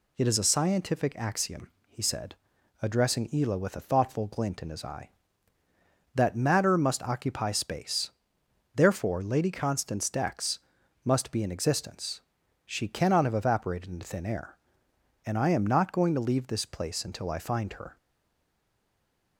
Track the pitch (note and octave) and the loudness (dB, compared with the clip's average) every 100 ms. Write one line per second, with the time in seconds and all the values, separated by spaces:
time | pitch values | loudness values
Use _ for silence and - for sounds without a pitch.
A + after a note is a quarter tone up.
0 | _ - A#2+ G#2 G2+ D3 E3 G3 - E3 | _ 0 2 2 2 2 2 0 -2 -2
1 | C#3+ - A2+ - - D#2+ D#2 _ _ - | -2 -2 -6 -4 -6 -8 -14 _ _ -4
2 | G#2+ - F#2 - _ _ _ _ A2 A2+ | -4 -4 -10 -16 _ _ _ _ 0 4
3 | B2 - A2+ D3+ C3 F#2+ F#2+ F2 - C3 | 4 2 0 0 0 0 -4 -8 2 4
4 | B2+ - G#2 - A2 F#2 E2 D#2 C#2 D2 | 4 -2 -4 -2 -2 -2 -8 -8 -10 -10
5 | - _ _ _ _ _ _ _ _ _ | -14 _ _ _ _ _ _ _ _ _
6 | _ - A#2+ A#2 B2+ F3+ F#3+ F#3 C3+ - | _ 0 2 2 4 4 4 4 4 0
7 | B2 B2 C3+ - G#2+ G#2 - D2 - - | -4 -4 -4 -2 -2 -2 -4 -8 -6 -4
8 | - _ _ _ _ _ _ - F3+ F#3+ | -6 _ _ _ _ _ _ 4 4 4
9 | G#2 F2 G2 C3+ F#3 - C#3+ C3+ - G#2 | -2 -2 0 0 0 -2 -2 -2 -4 -4
10 | - C3+ B2 - - - _ _ _ _ | -4 -2 -4 -4 -6 -6 _ _ _ _
11 | B2 C3 - A#2 G#2 F2+ - C#3 - - | 0 0 0 -4 -4 0 0 0 -4 -12
12 | - - _ _ _ _ - - - - | -10 -10 _ _ _ _ -12 -6 -6 2
13 | F3+ F#3 C3 A2 B2+ A2+ F#2+ F2 F#2+ F2 | 4 6 4 2 2 2 0 -6 -6 -10
14 | - F#2+ F2+ G#2+ - _ _ _ _ _ | -8 -6 -4 -6 -8 _ _ _ _ _
15 | _ _ - G#2+ C#3+ D#3 G2+ C3+ F3+ F3+ | _ _ -4 0 2 2 4 2 2 2
16 | F3 D3 A#2 B2+ B2+ A2 - - E2 - | 2 2 0 -2 -2 -6 -6 -6 -6 -4
17 | - - F2+ E2 - A#2 G2+ - - _ | -8 -6 -4 -4 -2 -2 -4 -8 -16 _
18 | _ _ _ _ _ _ _ _ _ _ | _ _ _ _ _ _ _ _ _ _
19 | _ _ _ | _ _ _